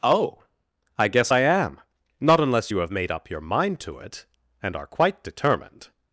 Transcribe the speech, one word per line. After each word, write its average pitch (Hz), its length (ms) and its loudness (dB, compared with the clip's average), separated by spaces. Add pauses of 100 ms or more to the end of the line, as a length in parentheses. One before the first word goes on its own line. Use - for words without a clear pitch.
"Oh! 160 400 2 (540)
I 107 100 2
guess 117 240 2
I 127 120 4
am!"" 143 400 0 (400)
!Not 156 200 6
unless 123 320 0
you 101 80 -2
have 85 140 -2
made 92 220 -4
up - 180 -8
your 80 100 -8
mind 139 400 -2
to - 180 -12
it, - 280 -18 (360)
and 90 140 -6
are 73 100 -8
quite - 380 -2
determined. - 640 -4 (240)